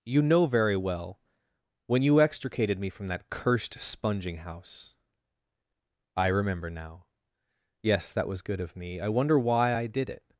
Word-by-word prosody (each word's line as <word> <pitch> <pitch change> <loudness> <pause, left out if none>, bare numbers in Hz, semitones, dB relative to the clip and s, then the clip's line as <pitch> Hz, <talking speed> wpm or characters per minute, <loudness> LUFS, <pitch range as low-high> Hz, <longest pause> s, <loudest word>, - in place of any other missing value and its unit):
"You 135 +6 +3
know 165 +3 +5
very 110 -6 +2
well. 90 0 -5 0.7
When 125 +2 +2
you 145 +2 +6
extricated 125 -9 +1
me 100 -1 -4
from 95 +1 -11
that 90 -1 -7
cursed 125 -3 -1
sponging 95 -5 +1
house." 85 +1 -13 1.2
"I 95 0 +2
remember 95 -3 -1
now. 80 +1 -14 0.7
Yes, - - 0
that - - -2
was 95 -2 -6
good 95 0 -6
of 90 -1 -8
me. 90 0 -10
I 100 - -5
wonder 135 +8 +3
why 120 0 +2
I 115 0 -1
did 130 +3 -4
it?" - - -14
100 Hz, 160 wpm, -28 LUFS, 90-125 Hz, 1.2 s, you